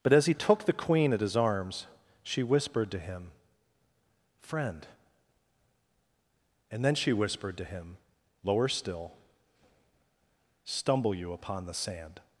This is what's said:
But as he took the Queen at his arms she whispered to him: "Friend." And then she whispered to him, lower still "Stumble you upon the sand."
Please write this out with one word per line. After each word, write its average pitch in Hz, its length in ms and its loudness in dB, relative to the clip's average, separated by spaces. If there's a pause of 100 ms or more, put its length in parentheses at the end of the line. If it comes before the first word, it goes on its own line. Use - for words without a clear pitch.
But 131 100 8
as 147 120 8
he 170 80 4
took - 320 4
the 185 80 4
Queen 156 400 2
at 104 80 0
his 101 160 0
arms 98 500 0 (360)
she - 200 -4
whispered 120 480 0
to 98 80 -6
him: 87 320 -12 (1080)
"Friend." 117 480 -6 (1800)
And 113 160 -4
then 143 100 4
she 139 180 2
whispered 101 440 -2
to 92 80 -8
him, 90 320 -12 (460)
lower 104 240 2
still 85 460 -6 (1500)
"Stumble 127 500 0
you 87 200 -6
upon 92 320 -8
the 87 80 -10
sand." 85 480 -10 (180)